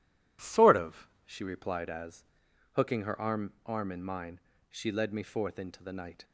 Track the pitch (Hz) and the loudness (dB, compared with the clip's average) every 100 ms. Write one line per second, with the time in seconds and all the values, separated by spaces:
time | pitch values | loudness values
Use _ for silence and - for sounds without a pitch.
0 | _ _ _ - - - 220 107 82 - | _ _ _ -16 -2 8 10 10 2 -10
1 | - _ - - 98 90 101 87 85 82 | -20 _ -18 -8 -6 -6 -4 -4 -4 -8
2 | 85 - _ _ _ _ _ - 131 117 | -10 -14 _ _ _ _ _ -2 0 0
3 | 101 101 110 107 101 - - 110 98 87 | -2 -2 -2 -2 -4 -10 -6 -4 -4 -6
4 | 92 92 85 87 _ _ _ - 113 104 | -6 -6 -8 -14 _ _ _ -6 -2 0
5 | 110 107 98 113 98 - 92 - 92 95 | -2 -2 -4 -4 -4 -4 -10 -10 -10 -10
6 | 87 - - | -10 -14 -20